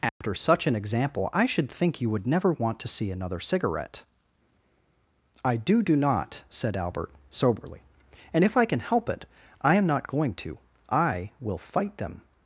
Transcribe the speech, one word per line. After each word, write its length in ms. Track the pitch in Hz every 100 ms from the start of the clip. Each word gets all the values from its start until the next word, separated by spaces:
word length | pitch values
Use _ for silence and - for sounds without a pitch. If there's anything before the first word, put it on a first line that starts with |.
"After 300 | 120 _ 113
such 320 | 92 - 170
an 100 | 151
example, 540 | 113 101 117 139 - 92
I 140 | 185
should 240 | 254 - 135
think 320 | - 175 -
you 80 | 117
would 160 | 107
never 280 | 107 170 185
want 260 | 151 113 113
to 80 | -
see 240 | - 104
another 280 | 92 90 90
cigarette." 640 | - 185 127 78 - - - _ _ _ _ _ _ _ _ _ _ _ _ -
"I 120 | 127 117
do 260 | 113 226
do 120 | 190
not," 480 | 147 143 107 67 - -
said 260 | - 117
Albert, 380 | 95 87 85 - - -
soberly, 540 | - 127 107 - - _ _ _ - -
"and 100 | -
if 140 | 202 254
I 80 |
can 140 | 233 131
help 300 | - 240 -
it, 180 | 87 - _ - -
I 140 | 135
am 100 | 190
not 220 | 180 143 -
going 260 | 139 147 92
to; 160 | - 64 _ _ -
I 400 | 139 165 90 98 _
will 200 | 113 90
fight 380 | - - 202 -
them. 260 | 101 - _ _